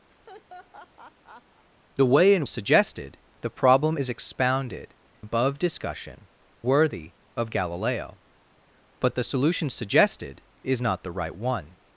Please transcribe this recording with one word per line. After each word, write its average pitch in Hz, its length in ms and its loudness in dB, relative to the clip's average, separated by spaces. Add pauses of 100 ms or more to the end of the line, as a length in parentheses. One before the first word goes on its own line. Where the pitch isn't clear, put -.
(1900)
The 135 100 4
way 160 280 6
in 180 140 2
suggested 110 720 0 (220)
the 117 100 -4
problem 139 460 4
is 139 140 -2
expounded 127 840 -4 (260)
above 123 380 0
discussion - 720 -6 (320)
worthy 127 520 0 (240)
of 117 140 -2
Galileo, 92 680 -2 (800)
but - 160 0
the 131 80 0
solution 143 480 0
suggested 120 720 0 (200)
is 127 200 0
not 104 200 -2
the 87 100 -6
right 85 220 -4
one. 95 420 -6 (200)